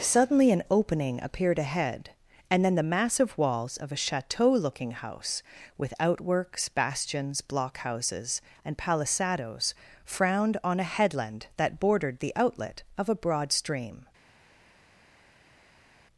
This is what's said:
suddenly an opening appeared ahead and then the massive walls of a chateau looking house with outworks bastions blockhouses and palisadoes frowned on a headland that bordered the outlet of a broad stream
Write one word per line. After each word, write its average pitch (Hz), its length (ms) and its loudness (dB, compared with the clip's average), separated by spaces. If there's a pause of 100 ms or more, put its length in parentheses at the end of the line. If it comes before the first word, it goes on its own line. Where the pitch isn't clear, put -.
suddenly 262 480 6
an 180 220 4
opening 151 500 2
appeared 175 380 0
ahead 143 500 -4 (400)
and 185 160 4
then 185 80 6
the 170 100 4
massive 214 540 2
walls 127 400 0
of 143 140 -10
a 147 40 -6
chateau 190 560 2
looking 147 400 0
house - 520 -10 (340)
with 139 220 -6
outworks 180 720 -2
bastions 139 720 -2
blockhouses 123 1000 -4 (240)
and 151 120 -6
palisadoes 151 960 -2 (300)
frowned 196 600 0
on 180 160 0
a 190 40 0
headland 135 640 0 (100)
that 156 220 0
bordered 175 400 2
the - 160 -4
outlet - 460 -2 (160)
of 202 120 -2
a 220 60 2
broad 147 380 -2
stream 127 540 -6 (2000)